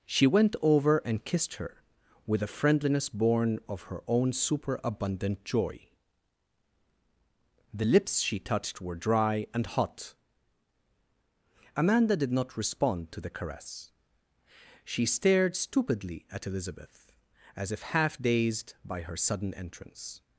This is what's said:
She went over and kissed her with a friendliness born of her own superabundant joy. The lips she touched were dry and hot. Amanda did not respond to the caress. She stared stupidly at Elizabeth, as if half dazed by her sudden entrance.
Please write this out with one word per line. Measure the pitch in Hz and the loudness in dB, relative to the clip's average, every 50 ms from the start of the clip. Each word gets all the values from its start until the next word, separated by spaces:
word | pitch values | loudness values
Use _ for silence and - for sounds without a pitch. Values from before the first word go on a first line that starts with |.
| _ | _
She | - - - 139 | -6 2 4 4
went | 131 151 208 220 208 - - | 6 6 6 4 4 2 2
over | - 156 151 147 139 147 151 151 | 4 4 4 6 6 4 2 2
and | - 120 110 110 _ | 2 -2 -4 -4 _
kissed | - - 170 - - - | -2 -2 -2 -2 -4 -6
her | - 82 - - - _ _ _ _ _ _ _ _ _ | -8 -8 -10 -10 -14 _ _ _ _ _ _ _ _ _
with | - 107 98 104 | -2 0 0 0
a | |
friendliness | 101 - - - 147 151 147 143 139 143 143 - - | -4 -4 0 2 4 4 4 2 2 0 0 -2 -4
born | - 104 110 113 117 117 117 113 110 110 - | -2 2 2 4 4 4 2 0 0 -2 -4
of | - 104 95 - | -8 -10 -10 -8
her | - 90 85 _ | -10 -10 -8 _
own | - 120 120 127 131 123 | 0 2 2 2 2 0
superabundant | - - - 156 143 - - 131 - - 120 107 - 104 98 95 95 101 101 101 - _ | 0 0 0 0 -2 0 -4 -4 -2 -2 -4 -4 -2 -2 -2 -2 -2 0 -2 -2 -2 _
joy. | - - 117 95 82 71 - - _ _ _ _ _ _ _ _ _ _ _ _ _ _ _ _ _ _ _ _ _ _ _ _ _ _ _ _ _ _ _ _ _ _ _ _ _ - | 0 0 0 0 0 -4 -10 -18 _ _ _ _ _ _ _ _ _ _ _ _ _ _ _ _ _ _ _ _ _ _ _ _ _ _ _ _ _ _ _ _ _ _ _ _ _ -6
The | 101 107 | -2 2
lips | 110 143 190 - - - - | 6 6 4 4 4 -4 -2
she | - - 107 95 | -2 -2 -4 -6
touched | - - 113 104 - - - - | -2 -2 -2 -2 -2 -4 -10 -8
were | 95 87 87 | -8 -8 -8
dry | 82 - 110 113 110 110 110 110 107 107 _ - | -4 0 2 4 4 4 2 0 -2 -4 _ -4
and | 120 110 | -4 -4
hot. | 95 - - 113 - - - - - _ _ _ _ _ _ _ _ _ _ _ _ _ _ _ _ _ _ _ _ _ _ _ _ _ _ _ _ _ _ _ - _ | -2 0 -2 -2 -2 -4 -16 -18 -18 _ _ _ _ _ _ _ _ _ _ _ _ _ _ _ _ _ _ _ _ _ _ _ _ _ _ _ _ _ _ _ -8 _
Amanda | - 156 185 220 240 233 214 208 | 0 2 4 4 4 4 4 2
did | 156 143 123 | 2 2 0
not | 127 131 127 - - | 2 0 0 -2 -4
respond | 113 104 - - _ 143 127 98 87 82 - | -6 -4 -4 -2 _ 0 2 2 -2 -6 -8
to | - - | -10 -10
the | 80 90 | -10 -8
caress. | - - 95 80 73 - - - - - - _ _ _ _ _ _ _ _ _ _ _ _ _ - - - - - - _ | -8 -6 -8 -8 -8 -10 -14 -16 -16 -16 -18 _ _ _ _ _ _ _ _ _ _ _ _ _ -20 -20 -20 -20 -20 -20 _
She | - - - 120 | -6 -2 0 0
stared | 117 - - - 190 190 185 185 180 180 | 0 0 2 4 4 4 6 4 2 0
stupidly | - - - - 269 254 262 123 101 101 87 82 82 _ _ | -4 -8 -2 0 -2 0 0 -2 -4 -4 -8 -10 -10 _ _
at | - 101 - | -12 -8 -6
Elizabeth, | 98 95 95 87 87 80 - - - _ - _ _ _ _ _ _ _ _ - - - | -4 -4 -4 -6 -6 -10 -12 -18 -20 _ -20 _ _ _ _ _ _ _ _ -20 -18 -10
as | 98 98 95 | -8 -6 -6
if | 107 - | -6 -8
half | - - - 160 156 151 - - | -8 -2 0 0 0 0 -2 0
dazed | 123 120 120 117 117 117 110 - - - - _ _ | 0 2 4 4 2 2 0 -4 -8 -12 -20 _ _
by | - 95 90 | -8 -8 -8
her | 82 82 87 | -6 -8 -6
sudden | - - - 110 95 98 95 - | -4 -2 -2 -2 -2 -2 -6 -6
entrance. | - 92 87 - - - - _ - - - - - _ _ _ | -6 -10 -12 -12 -14 -18 -18 _ -16 -16 -16 -16 -18 _ _ _